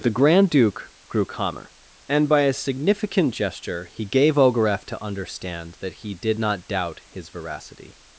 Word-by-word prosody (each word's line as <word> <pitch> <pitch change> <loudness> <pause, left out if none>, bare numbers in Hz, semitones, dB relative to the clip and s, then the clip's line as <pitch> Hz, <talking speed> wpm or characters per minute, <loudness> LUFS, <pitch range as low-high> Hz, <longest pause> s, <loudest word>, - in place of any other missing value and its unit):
The 120 - +2
Grand 155 - +5
Duke 120 - +2 0.2
grew - - 0
calmer, - - -6 0.4
and 150 +1 +2
by 150 -1 +5
a 135 -1 +3
significant 175 - 0
gesture 85 0 -5
he 110 -1 -7
gave 140 +8 +4
Ogareff 115 -7 +3
to - - -9
understand 90 -4 -8
that 95 - -7
he 105 -3 -9
did 110 +4 -2
not 105 -4 -2
doubt 90 -5 -4
his - - -13
veracity. - - -12
115 Hz, 160 wpm, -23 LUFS, 100-145 Hz, 0.4 s, Grand